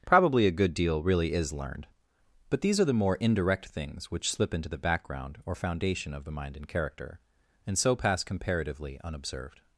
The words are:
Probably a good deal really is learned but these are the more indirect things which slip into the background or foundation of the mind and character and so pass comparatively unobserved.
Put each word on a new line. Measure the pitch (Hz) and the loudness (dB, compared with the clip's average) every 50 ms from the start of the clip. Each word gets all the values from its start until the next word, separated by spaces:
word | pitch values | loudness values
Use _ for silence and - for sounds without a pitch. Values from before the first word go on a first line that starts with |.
| - | 4
Probably | - 180 185 185 160 131 123 107 | 6 6 6 6 6 6 6 6
a | 95 | 4
good | 85 82 101 90 76 | 4 4 2 2 4
deal | - 87 85 80 78 76 | 2 2 2 2 2 2
really | 92 92 85 82 80 80 | 4 4 4 4 2 2
is | 87 82 73 76 | 0 0 -2 -4
learned | 71 69 64 - - - - _ _ _ _ _ _ _ _ _ _ _ - | -6 -6 -8 -8 -10 -14 -14 _ _ _ _ _ _ _ _ _ _ _ -4
but | - - | -2 0
these | - 196 208 202 | 2 2 4 4
are | 196 | 4
the | 143 127 | 4 4
more | 110 101 95 92 | 4 4 4 2
indirect | - 113 113 113 95 87 92 95 - - | 2 2 2 4 4 4 2 2 0 -4
things | - - 80 73 71 - - - - | -10 -8 -6 -6 -6 -8 -12 -10 -8
which | 87 85 - - | -8 -4 -4 -4
slip | - - 110 - - | 0 0 0 0 0
into | 85 78 | -4 -4
the | 76 80 | -4 -8
background | 69 - 85 85 82 - - 69 67 65 69 76 - - | -2 0 0 0 0 -2 -8 -8 -8 -8 -10 -12 -12 -8
or | 92 90 | -8 -6
foundation | - - 90 85 82 98 95 92 - - 78 71 | -4 -2 -4 -2 0 0 -2 -2 -2 -6 -8 -8
of | 69 69 | -8 -8
the | 82 | -8
mind | 76 73 71 69 67 | -8 -8 -8 -8 -10
and | 69 71 | -12 -14
character | - - 87 78 69 _ - 65 - 78 - _ _ _ _ _ _ _ _ _ | -4 -2 -2 -2 -2 _ -10 -12 -12 -12 -18 _ _ _ _ _ _ _ _ _
and | - 98 | -4 -4
so | - - 127 127 | 0 2 2 0
pass | - - 107 95 - - | 2 2 0 0 0 -2
comparatively | - 101 90 - - 90 82 76 76 71 71 76 69 67 65 - | -6 -6 -6 -2 -2 -2 -2 -2 -4 -6 -8 -8 -10 -10 -10 -10
unobserved. | 85 78 73 69 - - 65 64 69 - _ _ _ _ | -10 -10 -8 -10 -10 -10 -10 -12 -12 -16 _ _ _ _